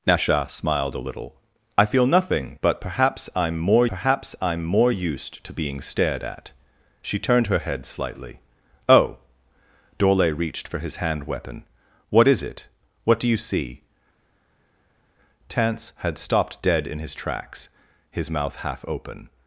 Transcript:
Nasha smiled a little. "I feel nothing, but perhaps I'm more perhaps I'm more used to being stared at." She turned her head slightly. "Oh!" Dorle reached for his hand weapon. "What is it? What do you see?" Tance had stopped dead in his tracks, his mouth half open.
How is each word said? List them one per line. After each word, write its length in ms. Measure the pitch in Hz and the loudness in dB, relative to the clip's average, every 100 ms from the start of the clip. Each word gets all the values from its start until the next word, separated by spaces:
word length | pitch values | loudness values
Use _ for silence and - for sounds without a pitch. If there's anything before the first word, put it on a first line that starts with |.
| - | 2
Nasha 400 | 87 - 76 67 | 2 2 2 0
smiled 460 | - 80 73 69 | -4 -2 0 -2
a 100 | 67 | -4
little. 300 | 64 65 60 _ _ _ _ - | -8 -8 -12 _ _ _ _ 2
"I 80 | |
feel 220 | 107 131 123 | 4 4 4
nothing, 500 | 175 185 80 64 69 | 4 2 -2 -2 -2
but 200 | 87 - | 0 0
perhaps 480 | 92 87 135 - - | -6 0 0 0 -4
I'm 240 | 92 82 82 | -2 -2 0
more 260 | 87 113 123 | 2 4 2
perhaps 480 | 92 131 139 - - | 0 -2 -2 -4 -4
I'm 240 | 92 82 | -2 -2
more 260 | 82 101 123 | 0 2 2
used 540 | 104 90 67 - - | 0 -2 -4 -8 -14
to 100 | - | -12
being 260 | 80 73 69 | -6 -4 -4
stared 440 | - - 85 67 | -4 0 0 0
at." 280 | 58 50 - - _ _ _ _ | -6 -10 -16 -20 _ _ _ _
She 200 | - 101 | -6 -4
turned 260 | - 123 104 | 2 2 4
her 140 | 92 | 0
head 260 | - 69 - | 0 -6 -6
slightly. 540 | - 65 - 64 - _ _ _ _ - | -6 -6 -6 -14 -16 _ _ _ _ 6
"Oh!" 300 | 127 65 - _ _ _ _ _ _ _ _ | 6 6 -6 _ _ _ _ _ _ _ _
Dorle 360 | 98 98 87 76 | 4 6 4 2
reached 320 | 82 - - | -4 -4 -8
for 120 | 80 | -6
his 160 | 80 - | -6 -4
hand 280 | 85 78 | -2 -2
weapon. 400 | 71 64 - 57 - _ _ _ _ | -4 -8 -8 -14 -16 _ _ _ _
"What 180 | 107 123 | 6 6
is 140 | 113 | 4
it? 260 | 60 - - _ _ _ | 0 -10 -20 _ _ _
What 160 | - 113 | 2 2
do 80 | 120 | 2
you 100 | 113 | 0
see?" 440 | - 92 65 62 _ _ _ _ _ _ _ _ _ _ _ _ _ _ _ _ _ | 0 -2 -2 -10 _ _ _ _ _ _ _ _ _ _ _ _ _ _ _ _ _
Tance 420 | 120 113 110 - _ | 0 0 -2 -8 _
had 200 | 85 80 | -4 -4
stopped 440 | - 110 92 - | 0 0 0 -2
dead 260 | 92 82 73 | 0 2 0
in 120 | 76 | -6
his 160 | 78 | -8
tracks, 540 | - - 57 - - - _ _ _ _ | -6 -6 -6 -8 -14 -14 _ _ _ _
his 180 | - 78 | -6 -2
mouth 280 | 78 71 - | -2 -2 -4
half 280 | 73 64 - | -8 -6 -6
open. 420 | 76 - 50 - _ | -6 -8 -14 -16 _